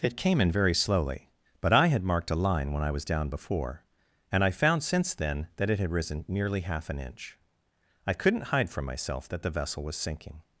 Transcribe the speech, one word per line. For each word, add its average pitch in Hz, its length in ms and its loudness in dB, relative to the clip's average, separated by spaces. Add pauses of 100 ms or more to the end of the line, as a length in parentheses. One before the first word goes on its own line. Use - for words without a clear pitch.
It 120 160 0
came 185 240 4
in 87 100 6
very 95 220 4
slowly, 78 560 0 (320)
but 85 100 2
I 143 160 6
had 131 160 2
marked 87 280 0
a 82 100 2
line 76 320 0
when 73 80 0
I 76 80 0
was 73 160 -4
down 78 240 0
before, 71 540 -4 (480)
and 98 120 2
I 95 60 4
found 151 340 2
since 185 300 0
then 76 340 -2 (100)
that 98 120 0
it 107 80 2
had 92 140 0
risen 80 360 -2
nearly 101 340 -2
half 85 280 -4
an 71 80 -4
inch. - 400 -10 (720)
I 98 60 0
couldn't - 360 0
hide 127 220 0
from 71 140 -4
myself 65 440 -6
that 87 140 -6
the 87 80 0
vessel 73 320 -4
was 76 120 -6
sinking. - 460 -8 (180)